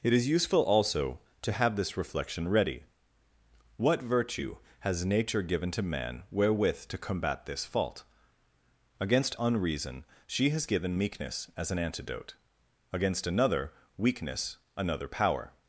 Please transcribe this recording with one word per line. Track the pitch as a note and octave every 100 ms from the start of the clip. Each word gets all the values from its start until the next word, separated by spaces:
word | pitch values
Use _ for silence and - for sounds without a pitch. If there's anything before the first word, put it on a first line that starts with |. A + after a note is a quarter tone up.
It | B2
is | A#2+ B2
useful | E3 - F3+
also | G#2+ G#2+ G2+ D#2 C2+ B1+ _ _
to | -
have | G#2 A#2+
this | G2+ F#2 -
reflection | E2+ D#2 C2+ - E2+
ready: | G#2+ F2+ B1+ - _ _ _ _ _ _ _ _ -
What | B2 E3
virtue | B2 B2 A#2 - C2+ - - _
has | G2 F2
nature | F#2 G#2 A2+ A2
given | F2+ F2 E2+
to | A2+
man | F#2 C#2+ A#1+ B1 -
wherewith | G2 G#2 G#2+ F#2+ - -
to | -
combat | - F#2 D#2 C2+ -
this | C#2
fault? | - A#2+ D2 - - _ _ _ _ _ _ _ _ _
Against | G2+ B2 C3+ -
unreason | A#2 A#2 F2 D2 C#2+ B1+ - - -
she | - C#3
has | D#3 -
given | G2 F2+ F2+
meekness | G2+ - C2+ - - -
as | E2
an | F2+
antidote; | E2 - B1+ B1 - - _ _ _ _ _
against | F2+ F#2+ F2+
another | F2 F#2+ B2+ D2+ C2+ - _ -
weakness | A#2 B2 C#2+ C2 - - _ -
another | F2+ D2+ D2
power. | - G2+ C#2 - _